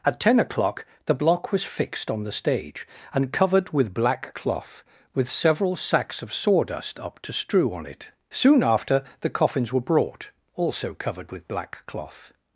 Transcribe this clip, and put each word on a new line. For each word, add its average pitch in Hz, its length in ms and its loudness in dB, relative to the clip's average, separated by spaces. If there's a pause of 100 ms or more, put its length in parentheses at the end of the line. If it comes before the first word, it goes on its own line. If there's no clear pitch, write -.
At 139 160 0
ten 247 200 6
o'clock 107 460 -2 (200)
the 151 80 2
block 156 380 0
was 190 120 0
fixed - 460 -6
on 110 140 -2
the 104 80 -6
stage - 560 -4 (260)
and 135 180 0
covered 190 400 2
with 127 220 2
black 120 400 -2
cloth, - 500 -6 (300)
with 131 160 -2
several 175 460 0
sacks - 460 -2
of 110 120 -10
sawdust - 680 0
up - 220 -10
to - 120 -10
strew 147 400 0
on 82 120 -8
it; - 240 -14 (200)
soon 269 340 6
after 135 400 2 (180)
the 151 80 -2
coffins 127 420 0
were 127 100 2
brought, 139 500 0 (240)
also 151 380 -2
covered 90 380 -8
with 87 160 -12
black - 380 -8
cloth." - 480 -12 (220)